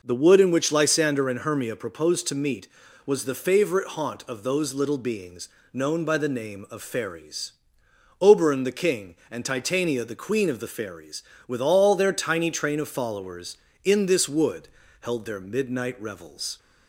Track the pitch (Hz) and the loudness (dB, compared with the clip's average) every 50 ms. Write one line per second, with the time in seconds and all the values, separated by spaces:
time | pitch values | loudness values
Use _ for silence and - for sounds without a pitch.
0 | - 123 123 123 143 170 196 190 196 180 170 165 - - 147 147 151 143 - 165 | -2 -2 -2 4 8 8 8 8 8 6 4 2 2 2 2 2 2 2 2 2
1 | 156 151 143 139 135 131 123 123 131 151 151 139 123 113 107 - - 117 - - | 2 2 2 0 0 -2 -4 -4 -4 -2 -2 -2 -2 -4 -6 -8 -10 -12 -6 -2
2 | 156 170 180 - - - 143 139 143 147 120 98 - _ _ - - - - - | 0 0 0 0 -2 -6 -6 -4 -2 -4 -4 -6 -10 _ _ -20 -20 -20 -20 -14
3 | _ - 139 135 - 135 123 - - 180 190 202 208 170 175 190 185 - - 160 | _ -4 -4 -4 -4 -6 -8 -4 0 2 4 4 4 2 0 -2 -2 -4 -6 -6
4 | 151 123 104 - - - 120 104 101 127 135 151 156 135 131 139 143 139 147 135 | -6 -6 -6 -10 -12 -12 -12 -6 -4 -2 0 0 -2 -2 -2 -4 -2 -2 -2 -2
5 | 110 123 113 101 90 90 87 85 - - _ _ _ _ - 123 135 143 160 170 | -2 -6 -6 -6 -10 -14 -16 -16 -18 -18 _ _ _ _ -6 -4 -2 0 0 -2
6 | 160 151 156 151 151 147 135 120 110 107 101 98 104 _ 117 107 - - - 127 | 0 0 0 0 0 -2 -2 -4 -6 -8 -12 -14 -14 _ -16 -16 -14 -6 -6 -4
7 | 113 95 85 82 78 76 - - - - _ _ _ _ _ _ _ _ _ _ | -4 -6 -8 -12 -16 -14 -12 -10 -12 -12 _ _ _ _ _ _ _ _ _ _
8 | _ _ _ _ 180 202 208 180 165 151 139 131 131 131 127 - 175 170 135 107 | _ _ _ _ 10 10 10 10 8 2 2 2 -2 -4 -4 0 0 0 0 -2
9 | 98 90 85 _ _ _ 110 120 113 - 131 131 123 - 175 185 180 170 139 123 | -8 -16 -20 _ _ _ -12 -10 -6 -4 -4 -4 -2 -2 0 0 2 0 0 -2
10 | 113 117 113 - - - 208 220 208 170 127 104 113 107 - - 110 95 87 82 | -2 -6 -10 -12 -6 -2 0 0 2 0 -2 -4 -8 -10 -8 -8 -8 -8 -10 -16
11 | 78 76 73 - _ - - - - - 123 113 127 151 180 190 196 208 202 180 | -18 -16 -16 -16 _ -18 -20 -20 -10 -8 -6 -2 2 4 4 6 6 6 6 4
12 | 196 196 185 - - 151 160 170 170 165 147 - - 147 147 151 147 - - 139 | 2 0 0 -2 -2 -2 0 0 0 -2 -2 -2 -2 -2 -2 -2 -4 -6 -6 -6
13 | 123 117 107 101 95 92 87 87 87 - - _ _ _ _ _ _ 185 202 208 | -4 -4 -6 -8 -10 -10 -12 -12 -14 -14 -16 _ _ _ _ _ _ 2 2 4
14 | 202 180 185 175 - - 139 160 156 120 87 82 - - _ _ _ _ _ _ | 4 2 2 2 2 0 2 2 2 0 0 -6 -14 -20 _ _ _ _ _ _
15 | - 120 120 117 101 113 104 98 92 95 107 131 131 120 127 127 123 123 123 - | -6 -6 -6 -4 -6 -8 -10 -10 -10 -6 -4 -4 -4 -4 -4 -4 -4 -6 -8 -8
16 | 104 107 98 87 87 - - - - - - - _ _ _ _ _ | -10 -10 -10 -12 -16 -20 -14 -10 -10 -10 -10 -12 _ _ _ _ _